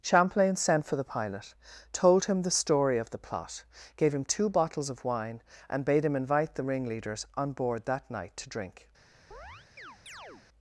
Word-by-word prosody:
Champlain 190 +1 +5
sent 160 -5 +3
for 150 - -2
the 135 - -2
pilot, 105 -5 -7 0.4
told 185 +1 +6
him 195 -3 +1
the 180 0 -2
story 140 -6 +4
of 115 - -5
the - - -8
plot, - - -9 0.3
gave 155 -2 +3
him 140 -1 -3
two 210 +9 +1
bottles 160 -6 0
of 130 0 -11
wine, 115 -2 -4 0.3
and 135 +1 -3
bade 145 +2 +4
him 155 -3 +1
invite 145 +3 0
the - - -4
ringleaders 115 -5 -4
on 140 +1 -2
board 120 -4 -3
that 130 0 -4
night - - -9
to - - -10
drink. - - -10
140 Hz, 170 wpm, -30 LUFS, 125-160 Hz, 0.4 s, told